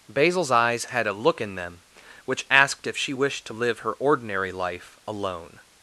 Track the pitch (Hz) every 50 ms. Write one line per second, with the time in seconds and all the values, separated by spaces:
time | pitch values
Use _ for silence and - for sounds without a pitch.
0 | _ - 107 135 147 175 180 185 170 131 127 117 117 117 120 117 - - 127 120
1 | 110 107 98 104 117 160 165 - 117 104 95 92 87 87 87 87 _ _ _ -
2 | - - - - - - 131 - - _ 131 139 139 139 - - - 117 110 -
3 | - - 139 123 139 139 - - - - 113 110 120 120 110 - - 110 - -
4 | 127 143 151 131 117 110 98 95 95 92 90 92 90 90 90 90 - - - _
5 | _ - 107 101 101 95 90 85 82 76 82 - - _ _ _